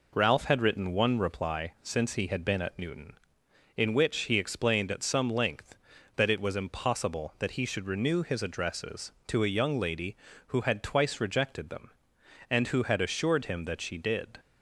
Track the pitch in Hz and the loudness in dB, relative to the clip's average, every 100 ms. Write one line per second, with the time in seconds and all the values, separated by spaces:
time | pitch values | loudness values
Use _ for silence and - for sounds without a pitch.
0 | _ 107 107 135 - 135 113 101 92 92 | _ 4 6 4 4 4 4 2 0 2
1 | 117 120 87 - 82 80 82 - - 120 | 4 4 0 0 -4 -2 -6 -10 -4 0
2 | 117 - 92 90 90 98 87 - 87 73 | 0 -2 -2 0 0 0 -2 -6 -10 -10
3 | 76 - _ _ _ _ _ - 110 117 | -16 -20 _ _ _ _ _ 0 2 4
4 | 156 - - 110 92 - 120 107 95 98 | 2 0 0 0 0 0 2 2 0 -4
5 | - 135 127 117 110 73 - - _ - | -2 0 0 0 -2 -2 -18 -20 _ -20
6 | - - 107 104 101 98 95 - 127 117 | -10 0 2 2 0 -2 -6 -2 0 0
7 | 98 82 76 _ 101 - 123 - 95 95 | -2 -4 -8 _ -4 -2 -4 -4 -4 -2
8 | 131 170 165 120 98 87 87 - - - | 0 0 -2 -4 -4 -2 -4 -4 -10 -10
9 | - _ - 117 107 98 139 139 87 82 | -14 _ -2 2 2 2 2 2 0 -2
10 | 90 - - - _ 127 123 104 - 139 | -6 -10 -20 -20 _ 0 0 -2 0 2
11 | 143 - 104 127 135 - 78 - - _ | 2 0 0 0 -2 -6 -10 -12 -14 _
12 | _ _ - - - 120 120 131 110 104 | _ _ -20 -20 0 0 2 0 2 2
13 | 92 - 160 160 120 87 82 82 - 87 | 2 0 0 0 0 -4 -4 -6 -6 -4
14 | 110 110 - - _ _ | -2 -2 -6 -16 _ _